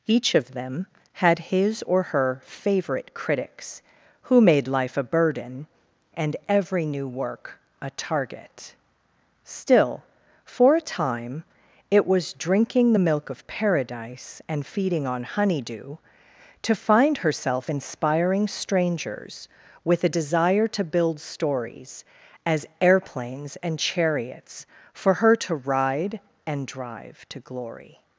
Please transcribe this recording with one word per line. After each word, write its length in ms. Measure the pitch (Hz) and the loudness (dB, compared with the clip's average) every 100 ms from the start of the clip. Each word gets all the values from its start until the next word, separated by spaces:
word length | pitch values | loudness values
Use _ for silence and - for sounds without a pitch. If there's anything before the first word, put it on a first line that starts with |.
| - | 2
Each 280 | 233 - | 2 4
of 180 | 156 123 | 0 0
them 340 | 127 127 135 190 _ _ | -10 -8 -8 -8 _ _
had 260 | - 180 165 | 2 4 4
his 440 | - 185 202 220 | 0 0 0 -2
or 180 | - 180 | 0 0
her 380 | 180 147 131 131 | 2 0 0 -2
favorite 680 | - - 202 196 175 175 - | -12 -6 0 0 0 -6 -6
critics 680 | - - 139 - - - - _ _ _ _ | -10 -2 -2 -4 -14 -18 -18 _ _ _ _
who 180 | - 254 | 4 8
made 260 | 208 147 127 | 8 6 2
life 300 | 135 127 - | -2 0 -4
a 60 | |
burden 640 | 127 165 165 127 123 127 151 _ _ _ _ | 0 2 2 0 -10 -12 -14 _ _ _ _
and 220 | - 156 - - | -6 -4 -4 0
every 360 | 202 185 185 | 0 2 -4
new 220 | 156 143 135 | -2 -4 -6
work 520 | 123 123 120 - - _ _ | -6 -6 -8 -16 -20 _ _
a 80 | 135 | -12
target. 840 | - - 156 127 - - - - _ _ _ _ _ _ _ | -10 -4 -2 -2 -10 -18 -20 -20 _ _ _ _ _ _ _
Still, 640 | - - - 240 123 127 _ _ _ _ | -20 -16 4 4 4 -4 _ _ _ _
for 320 | - - 247 | -20 4 6
a 60 | 330 | 6
time, 600 | 330 - 143 120 120 143 - _ _ _ _ | 0 -4 -2 -2 -6 -10 -14 _ _ _ _
it 160 | 202 | 2
was 280 | - 185 160 | 4 0 0
drinking 600 | - 160 196 226 254 240 | -8 0 0 2 2 4
the 60 | 220 | 4
milk 320 | 175 151 - | 2 0 -4
of 180 | 127 - | -14 -12
paradise 960 | - 214 165 123 120 113 127 - - - | -4 0 0 -2 -8 -12 -14 -18 -18 -6
and 180 | 151 139 | -6 -4
feeding 420 | - 190 170 135 | -4 -2 0 -2
on 160 | 123 | -4
honeydew 720 | 120 - 208 160 120 110 139 156 _ _ _ _ - _ | -4 0 0 0 -4 -10 -12 -16 _ _ _ _ -20 _
to 140 | - 214 | -2 -2
find 420 | - 214 285 294 | 4 4 4 2
herself 540 | 165 - 139 127 - | -2 0 -2 -2 -2
inspiring 760 | 143 - - 151 156 180 190 208 | -6 -6 -2 0 2 2 0 -2
strangers 1000 | - - 190 180 170 - 104 - - - _ - - | -4 -2 0 0 -2 -6 -10 -12 -18 -20 _ -20 -8
with 180 | 160 170 | 0 2
a 60 | 175 | 2
desire 600 | 170 143 165 175 196 220 | 0 0 2 4 4 0
to 140 | - | -2
build 360 | 170 175 165 151 | -2 2 0 -2
stories 840 | - - 151 135 113 - 131 - _ _ - - | -12 -4 -2 -2 -4 -10 -18 -20 _ _ -20 -8
as 200 | 170 156 - _ | -2 -2 -4 _
airplanes 720 | 180 185 - 139 120 131 147 - | 6 6 2 -10 -8 -10 -12 -8
and 200 | 175 160 | -6 -4
chariots 880 | - - 160 147 120 - _ - - - - | -4 0 0 0 -4 -12 _ -20 -20 -20 -20
for 220 | - 196 | -2 0
her 200 | 185 220 | 4 4
to 200 | 226 - | 4 0
ride 640 | 156 131 135 135 139 196 208 _ _ - | -4 0 0 2 0 -4 -8 _ _ -6
and 180 | 143 | -6
drive 600 | 131 131 123 113 123 - - | -6 -8 -10 -12 -16 -20 -16
to 100 | 135 | -16
glory. 680 | - 127 117 123 143 147 _ | -12 -10 -10 -12 -18 -20 _